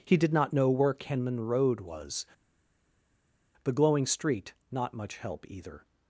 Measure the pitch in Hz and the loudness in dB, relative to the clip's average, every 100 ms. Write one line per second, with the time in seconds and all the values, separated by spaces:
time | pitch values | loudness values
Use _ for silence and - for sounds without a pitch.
0 | - 180 160 156 147 143 131 131 139 135 | 4 4 4 2 2 2 2 4 2 0
1 | - 135 123 123 113 123 135 110 90 78 | -6 -4 -4 -4 -2 2 2 0 -6 -12
2 | 73 - - _ _ _ _ _ _ _ | -10 -10 -12 _ _ _ _ _ _ _
3 | _ _ _ _ _ _ - 127 156 147 | _ _ _ _ _ _ -2 4 4 4
4 | 131 - 156 110 - _ _ 127 123 110 | 0 -2 -2 -2 -6 _ _ -6 -6 -6
5 | 104 - 107 78 78 95 82 73 _ _ | -10 -8 -10 -10 -12 -14 -14 -18 _ _